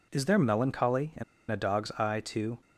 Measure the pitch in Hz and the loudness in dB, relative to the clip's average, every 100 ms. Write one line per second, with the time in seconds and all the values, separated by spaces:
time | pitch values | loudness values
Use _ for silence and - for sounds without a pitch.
0 | _ 147 135 208 123 107 131 - 123 131 | _ -4 2 4 4 4 0 2 0 2
1 | 151 - - _ - 107 101 101 107 - | -2 -8 -12 _ -6 -2 0 0 -2 -2
2 | 107 110 - 113 107 120 _ | -2 -2 -4 -4 -4 -6 _